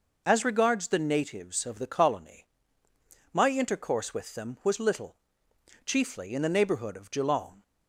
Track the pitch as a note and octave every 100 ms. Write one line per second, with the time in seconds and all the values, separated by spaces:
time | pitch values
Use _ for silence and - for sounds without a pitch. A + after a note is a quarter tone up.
0 | _ _ E3+ A3+ B3 G#3+ A3+ A3+ - F3+
1 | D3+ D3 C#3 G2+ F2+ - B2 G#2+ B2+ -
2 | D#3+ G2+ D#2 - _ _ _ _ _ _
3 | _ - _ - C4 C4 B3 G3 - A#2+
4 | - G#2+ - - A2 B2+ G3 G3+ A3 -
5 | G2+ _ _ _ _ _ _ - - -
6 | B2+ - F#2 C3 D#3 F#3+ G3+ C#3 A2+ F#2+
7 | G2+ C#3+ C#3 C#3 - F#2+ _ _